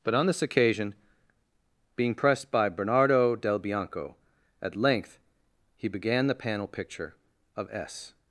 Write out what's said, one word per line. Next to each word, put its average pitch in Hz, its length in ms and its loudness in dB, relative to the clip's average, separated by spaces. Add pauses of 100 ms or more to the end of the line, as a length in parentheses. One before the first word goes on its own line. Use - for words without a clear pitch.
But 113 100 0
on 139 120 4
this 185 160 0
occasion, 110 540 2 (1000)
being 120 200 0
pressed 139 340 2
by 107 200 2
Bernardo 120 680 4
del 104 240 0
Bianco, 95 560 -6 (460)
at 95 140 -6
length 113 440 0 (560)
he - 120 -6
began 110 400 0
the 131 80 0
panel 104 320 -4
picture - 480 -10 (400)
of 107 160 -8
S. - 420 -12 (160)